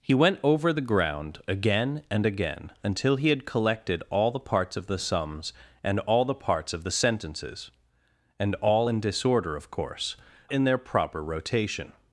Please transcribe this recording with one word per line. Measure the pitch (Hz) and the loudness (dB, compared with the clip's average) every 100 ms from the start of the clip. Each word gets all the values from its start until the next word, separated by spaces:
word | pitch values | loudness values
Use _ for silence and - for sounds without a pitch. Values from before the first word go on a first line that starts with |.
He | - | 2
went | 131 170 190 | 4 4 4
over | 143 156 170 | 2 4 2
the | 156 | 0
ground | 127 104 80 73 76 - - | 2 2 2 -2 -8 -10 -4
again | 98 107 104 127 147 - | 0 2 2 0 -4 -2
and | 107 | 0
again | 107 101 82 73 85 - | 0 0 -4 -4 -12 -6
until | 104 95 131 135 | -4 0 2 2
he | 156 | 2
had | 143 | 0
collected | - 117 110 110 - 85 - | 0 0 2 0 -2 -4 0
all | 98 113 | 2 2
the | 127 | 0
parts | - 95 92 | -2 0 0
of | - 90 | -6 -4
the | 95 | -4
sums | - 90 78 78 - - - _ | 0 -2 -2 -8 -10 -14 -20 _
and | - 98 | -2 0
all | - 117 | 2 2
the | 127 | 2
parts | 135 - 82 - | -2 0 -2 -2
of | 85 | -6
the | 87 | -4
sentences | - 120 110 82 78 65 - - _ _ _ _ _ _ _ | 0 2 0 -6 -8 -10 -12 -16 _ _ _ _ _ _ _
and | 101 | -2
all | 92 107 107 117 | 2 4 4 4
in | 113 | 2
disorder, | 104 - 127 120 85 76 | 0 0 2 2 0 -8
of | - | -6
course, | - 71 - - - - - _ | -6 -6 -6 -10 -10 -18 -20 _
in | 139 | 0
their | 131 127 | 2 2
proper | - 110 78 82 | 0 0 0 -4
rotation. | 78 80 - 117 104 - 73 - _ | -6 -6 -2 -2 -2 -6 -10 -16 _